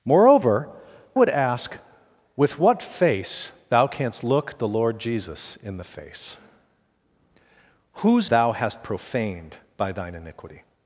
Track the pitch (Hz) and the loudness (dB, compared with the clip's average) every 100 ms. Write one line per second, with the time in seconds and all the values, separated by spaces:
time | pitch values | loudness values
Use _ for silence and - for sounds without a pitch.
0 | 120 160 240 277 127 107 147 - - - | 4 6 8 6 4 2 -2 -14 -20 -20
1 | _ 262 247 143 127 120 - - - _ | _ 2 2 4 0 -2 -6 -14 -20 _
2 | _ _ _ - 143 - 190 247 - - | _ _ _ 0 0 4 2 2 -6 0
3 | 175 98 92 - - - _ 120 135 - | 0 0 -6 -10 -12 -16 _ 2 2 0
4 | 127 - 120 139 - - 110 110 117 110 | -6 -4 0 0 0 -6 -2 0 0 -2
5 | 117 113 87 76 - - 104 95 87 - | -4 -4 -6 -14 -14 -14 -12 -12 -14 -18
6 | 76 - - - - _ _ _ _ _ | -18 -16 -16 -18 -20 _ _ _ _ _
7 | _ _ _ _ _ _ _ _ _ - | _ _ _ _ _ _ _ _ _ -2
8 | 214 240 190 117 117 110 113 - - 101 | 2 2 2 2 2 0 -4 -6 -8 -8
9 | - 123 107 87 80 - _ - 98 92 | -4 -4 -4 -6 -14 -20 _ -6 -4 -4
10 | 87 87 82 - - - _ _ | -10 -12 -16 -16 -20 -20 _ _